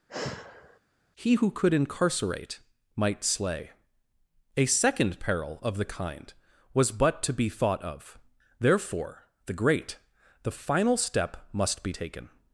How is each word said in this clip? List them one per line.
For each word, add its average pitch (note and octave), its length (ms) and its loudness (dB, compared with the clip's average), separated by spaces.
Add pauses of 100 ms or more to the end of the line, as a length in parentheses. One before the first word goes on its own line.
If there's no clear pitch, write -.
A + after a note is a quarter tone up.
(1160)
He A#3+ 200 4
who A3 180 4
could E3+ 240 4
incarcerate - 840 0 (380)
might G#2 260 0
slay. F2 480 -2 (840)
A C#3 80 4
second C3 560 2
peril D#2+ 400 -4
of G#2+ 160 -2
the G2+ 80 -2
kind - 480 -8 (400)
was C3 180 4
but C3+ 320 2
to C#3+ 100 -2
be A#2 160 0
thought G2+ 340 0
of; D#2 360 -10 (400)
therefore, A#2 680 0 (200)
the G2+ 80 -6
great, A2+ 460 0 (440)
the - 80 -2
final G#3+ 460 0
step - 560 -2
must G2+ 300 -2
be F#2+ 100 -4
taken. E2 400 -10 (240)